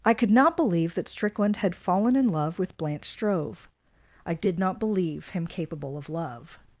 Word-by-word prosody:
I 225 Hz, -, +7 dB
could 230 Hz, -2 st, +2 dB
not 270 Hz, +8 st, +7 dB
believe 170 Hz, -, +2 dB
that -, -, -3 dB
Strickland 210 Hz, 0 st, 0 dB
had 195 Hz, -6 st, 0 dB
fallen 200 Hz, +7 st, +2 dB
in 265 Hz, -3 st, +4 dB
love 155 Hz, -2 st, -2 dB
with 185 Hz, -1 st, -4 dB
Blanche 150 Hz, -2 st, -5 dB
Stroeve. 195 Hz, -9 st, -3 dB, 0.6 s
I 170 Hz, -, -2 dB
did 180 Hz, +2 st, -1 dB
not 185 Hz, 0 st, 0 dB
believe 185 Hz, -8 st, -2 dB
him 180 Hz, -3 st, -4 dB
capable 155 Hz, -5 st, -7 dB
of 145 Hz, 0 st, -12 dB
love. 155 Hz, -7 st, -8 dB
185 Hz, 185 wpm, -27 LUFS, 160-210 Hz, 0.6 s, I